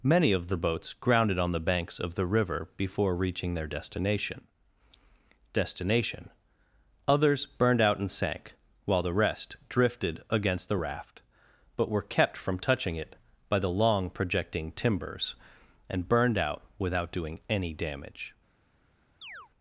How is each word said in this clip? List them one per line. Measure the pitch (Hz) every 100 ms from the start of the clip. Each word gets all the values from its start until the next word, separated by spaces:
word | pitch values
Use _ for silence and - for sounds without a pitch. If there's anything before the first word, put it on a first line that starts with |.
Many | 131 175 147
of | 95 87
the | 90
boats | 87 82 -
grounded | - 123 117 110 90
on | 87
the | 85
banks | 82 90 85 -
of | 87
the | 85
river | 87 110 92 78 82
before | - 98 - 101
reaching | 87 92 90 90
their | 85 78
destination | 73 - - 95 104 - - _ _ _ _ _ _ _ _ _ _ _
destination, | 110 90 - 90 117 113 - - _ _ _ _ _ _ _ -
others | 143 147 143
burned | - - 123 123
out | 107 101
and | 98
sank, | - 85 - - - _ _
while | - 92
the | 87
rest | 90 104 73 - - -
drifted | 123 120 - 87 82 -
against | 113 98 92 -
the | 101
raft, | 73 71 - - _ _ _ _ _ -
but | 110
were | 104
kept | - - 147 -
from | - 92
touching | - 131 95 82
it | 78 - _ _ _
by | 98
the | 90
long | 90 113 101 90
projecting | - 92 95 82 87 80
timbers, | - 120 92 80 - - - - - - _ _
and | 95 87
burned | 120 123 104
out | 76 73 - _
without | 92 90 85
doing | 90 80 82 -
any | 104 87
damage. | 76 80 69 - - - _ _ _ _ _ _ _ _ _ - 1077 - _